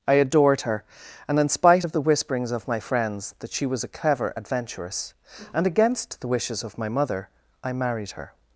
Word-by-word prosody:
I 140 - +5
adored 140 0 +5
her, 110 -3 -3 0.4
and 145 0 +2
in 150 - +4
spite 175 +4 +6
of 170 - -3
the 160 - 0
whisperings 130 -5 +1
of 120 0 -5
my 115 -2 0
friends 105 -3 -3
that 115 - -11
she 140 - -2
was 130 -3 -2
a - - -8
clever 150 -6 0
adventuress, 110 -4 -5 0.4
and 165 +4 0
against 220 +7 +1
the 125 - -6
wishes 120 -3 -2
of 110 -1 -11
my 110 -2 -4
mother, 120 -5 -2 0.3
I 130 - -4
married 120 -6 -3
her. - - -13
125 Hz, 195 wpm, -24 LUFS, 115-145 Hz, 0.4 s, spite